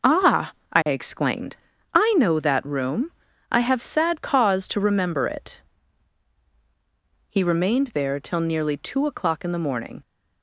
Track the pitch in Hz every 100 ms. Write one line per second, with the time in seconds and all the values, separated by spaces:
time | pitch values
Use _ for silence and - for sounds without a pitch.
0 | 254 330 370 165 156 - _ 170 156 135
1 | - - 139 - 87 - _ _ _ -
2 | 440 403 196 156 147 135 143 139 127 160
3 | 320 _ _ _ _ 240 240 254 - -
4 | 330 330 - 269 214 190 - 208 202 202
5 | 180 151 123 - - - _ _ _ _
6 | _ _ _ _ _ _ _ _ _ _
7 | _ _ _ 202 175 170 185 247 269 147
8 | 139 139 - 170 165 160 151 147 - 269
9 | 294 - 175 160 175 175 160 123 - -
10 | - _ _ _